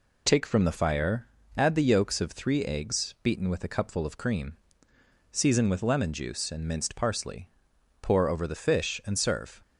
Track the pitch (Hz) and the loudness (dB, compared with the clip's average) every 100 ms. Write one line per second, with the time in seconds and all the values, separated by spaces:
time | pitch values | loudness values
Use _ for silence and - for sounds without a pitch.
0 | _ _ - 151 - 113 87 - 82 73 | _ _ 2 2 4 2 2 2 0 2
1 | 80 117 - _ _ - 147 160 139 101 | 0 -2 -6 _ _ 0 2 4 4 4
2 | 101 - 85 - - 143 - 73 78 - | 4 -2 -4 -4 -2 0 0 -4 -4 -4
3 | - - 120 107 92 87 - - 104 90 | -6 -2 -2 0 -2 -2 -2 -4 -2 -2
4 | 76 - 123 101 69 - _ _ _ _ | -4 -4 -4 -2 -4 -12 _ _ _ _
5 | _ _ _ - 151 117 110 90 113 147 | _ _ _ 0 2 4 4 2 0 0
6 | 90 73 64 - - 78 80 80 - - | -2 -4 -6 -6 -6 -6 -4 -4 -4 -2
7 | 117 - - - 90 _ _ _ _ _ | -2 -2 -8 -12 -16 _ _ _ _ _
8 | - 95 85 82 82 78 - 127 - - | 2 4 4 0 -4 -2 2 2 0 -6
9 | - 101 - 65 58 - _ | -4 -2 0 -2 -6 -20 _